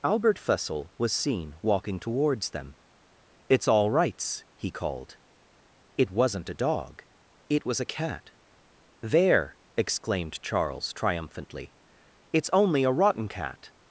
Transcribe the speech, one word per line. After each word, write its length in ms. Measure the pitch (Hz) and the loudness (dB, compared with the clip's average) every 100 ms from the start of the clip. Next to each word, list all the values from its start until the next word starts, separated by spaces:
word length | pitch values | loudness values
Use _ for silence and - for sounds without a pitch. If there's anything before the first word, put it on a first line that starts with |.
Albert 360 | 147 220 220 202 | 0 2 2 0
Fussell 540 | - 98 - 76 71 - | 0 0 0 -6 -6 -2
was 160 | 117 | -2
seen 440 | - 147 104 78 80 | 0 -2 -2 -4 -4
walking 380 | 107 98 - 95 | 0 0 0 -6
towards 500 | - 123 151 123 - | -4 -2 0 -2 -6
them. 280 | 76 69 - _ _ _ _ _ _ _ | -8 -12 -18 _ _ _ _ _ _ _
"It's 180 | 131 - | 2 4
all 240 | 107 104 | 4 4
rights!" 540 | 135 160 - - - - | 2 0 -2 -8 -8 -14
he 160 | _ 95 | _ -8
called. 480 | - 82 65 65 - _ _ _ _ _ _ _ | -4 -6 -6 -12 -20 _ _ _ _ _ _ _
"It 140 | - 123 | -2 0
wasn't 400 | 95 127 98 82 | 2 2 0 -8
a 60 | |
dog, 480 | 80 135 135 65 - _ _ _ _ _ | -2 -2 -2 -6 -14 _ _ _ _ _
it 160 | 147 | 0
was 140 | 117 120 | 0 -4
a 60 | |
cat." 460 | 123 - 156 78 - _ _ _ _ _ _ _ | -4 -4 -6 -6 -12 _ _ _ _ _ _ _
"There!" 580 | 113 151 185 117 71 - _ - | 2 4 6 4 2 -10 _ -4
exclaimed 640 | 107 - - 95 82 - | -2 -4 -2 -2 -2 -8
Charles 500 | - 101 78 65 - | -2 0 0 -4 -8
triumphantly. 840 | - 107 87 80 - - - - _ _ _ _ _ _ | -2 -2 -2 -6 -10 -12 -12 -12 _ _ _ _ _ _
"It's 160 | 160 - | -2 2
only 320 | 185 208 147 | 4 4 4
a 80 | 131 | 2
rotten 360 | 131 202 143 110 | 4 2 2 -6
cat. 440 | 104 71 64 - _ _ | -6 -8 -8 -20 _ _